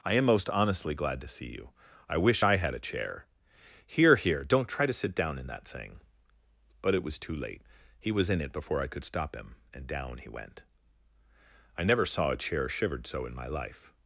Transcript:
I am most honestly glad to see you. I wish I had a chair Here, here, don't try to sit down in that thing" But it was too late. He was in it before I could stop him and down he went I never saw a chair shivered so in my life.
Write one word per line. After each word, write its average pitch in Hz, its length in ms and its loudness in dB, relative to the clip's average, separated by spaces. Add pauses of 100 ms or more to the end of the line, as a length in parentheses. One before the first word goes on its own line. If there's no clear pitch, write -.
I 95 120 0
am 131 100 4
most 113 240 4
honestly 98 460 2
glad 69 260 -2
to 62 60 -12
see - 240 -10
you. - 180 -12 (400)
I 76 80 0
wish 107 260 6
I 101 160 6
had 78 180 0
a 60 40 -8
chair 50 480 -8 (580)
Here, 156 300 8
here, 76 300 0
don't 127 240 4
try - 180 0
to 127 60 0
sit 123 220 -2
down 78 240 0
in 65 80 -10
that 60 200 -12
thing" 53 320 -14 (840)
But 95 140 4
it 90 80 2
was 76 160 -6
too - 160 -8
late. 55 280 -8 (360)
He 110 140 -2
was 98 180 2
in 87 100 2
it 69 120 -6
before 73 280 -2
I 69 60 -2
could - 180 -8
stop 78 300 -4
him 50 220 -14 (160)
and 64 160 -12
down 65 300 -6
he 57 120 -14
went 57 360 -14 (1120)
I 82 40 -2
never 110 220 4
saw 80 240 0
a 64 80 0
chair 69 320 -2
shivered 71 380 -4
so 64 180 -6
in 60 100 -10
my 60 120 -10
life. 67 460 -8 (120)